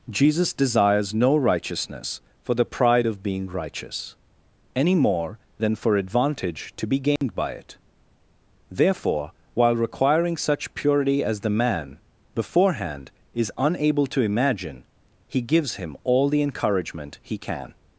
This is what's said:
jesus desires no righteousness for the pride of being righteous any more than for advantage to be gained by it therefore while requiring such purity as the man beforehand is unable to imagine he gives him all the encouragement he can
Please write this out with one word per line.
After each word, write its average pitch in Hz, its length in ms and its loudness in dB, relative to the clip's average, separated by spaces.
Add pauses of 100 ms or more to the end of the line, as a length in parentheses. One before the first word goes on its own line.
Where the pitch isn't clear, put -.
jesus 151 440 2
desires 104 600 2
no 123 240 2
righteousness 90 840 -2 (200)
for 123 140 -2
the 117 100 2
pride 120 400 2
of 104 180 -4
being 95 260 -4
righteous - 680 -10 (580)
any 160 200 2
more 101 440 0 (200)
than 110 180 0
for 104 200 2
advantage 101 800 -2
to - 100 -4
be 123 120 0
gained 139 360 -2
by 73 180 -4
it - 240 -16 (920)
therefore 92 640 0 (200)
while 120 240 4
requiring 151 600 2
such - 360 -2
purity 143 480 2
as 104 200 -2
the 110 80 0
man 98 500 0 (340)
beforehand 107 760 0 (220)
is 113 240 -2
unable 147 480 2
to 131 160 0
imagine 101 640 -2 (420)
he 127 140 -2
gives 143 320 0
him 80 280 -8
all 131 280 2
the 147 100 0
encouragement 95 800 -2
he - 160 -8
can 69 380 -8 (240)